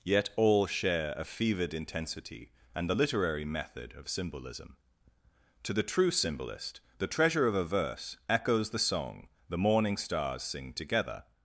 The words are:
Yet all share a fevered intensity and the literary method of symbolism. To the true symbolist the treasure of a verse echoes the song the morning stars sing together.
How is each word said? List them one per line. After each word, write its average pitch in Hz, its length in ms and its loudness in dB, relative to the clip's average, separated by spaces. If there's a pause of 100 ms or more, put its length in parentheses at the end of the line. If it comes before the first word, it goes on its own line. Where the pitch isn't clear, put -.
Yet 98 320 4
all 104 320 6
share 82 500 0
a 78 80 -4
fevered 90 480 0
intensity 80 760 -6 (220)
and 85 160 -2
the 92 60 4
literary 90 520 2
method 73 480 -6
of 71 140 -14
symbolism. 69 680 -8 (880)
To - 100 -4
the 101 100 2
true 185 280 2
symbolist 65 680 -4 (200)
the 95 80 0
treasure 160 400 2
of 104 60 2
a 92 100 2
verse 82 540 -2 (120)
echoes 113 400 2
the 113 80 -6
song 60 500 -2 (220)
the 87 80 -2
morning 107 400 4
stars 69 440 -2
sing 65 320 -8
together. 76 500 -2 (200)